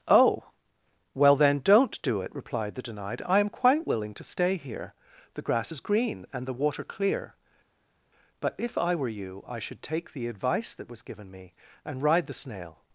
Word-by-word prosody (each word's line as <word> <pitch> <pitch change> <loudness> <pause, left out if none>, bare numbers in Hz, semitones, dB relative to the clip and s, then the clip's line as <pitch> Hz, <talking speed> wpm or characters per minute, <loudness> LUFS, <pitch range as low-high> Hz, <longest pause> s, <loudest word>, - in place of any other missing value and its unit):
'Oh! - - +6 0.7
well 140 +1 +7
then 145 0 +5
don't 210 - +5
do 120 -10 0
it,' - - -8
replied 105 -1 -5
the 130 - -5
denied, 110 -2 -7
'I 190 +3 +5
am 205 0 +2
quite 260 +9 +3
willing 105 - -2
to - - -11
stay 180 +1 0
here. 140 -10 -9 0.4
The - - -7
grass 115 +7 0
is 155 - -6
green, 205 - 0
and 125 - -5
the 130 - -3
water 145 +4 -1
clear. 195 0 -2 1.1
But - - -1
if 240 - -3
I 175 +1 +2
were 135 -7 -2
you 100 -3 -8
I 120 -1 -7
should - - -8
take 160 +2 -4
the 120 -5 -5
advice 125 - -1
that - - -11
was 115 -1 -12
given 105 -4 -12
me 95 -1 -15 0.3
and 130 - -7
ride 165 +3 +4
the - - -6
snail. 90 - -8
130 Hz, 195 wpm, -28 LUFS, 110-175 Hz, 1.1 s, well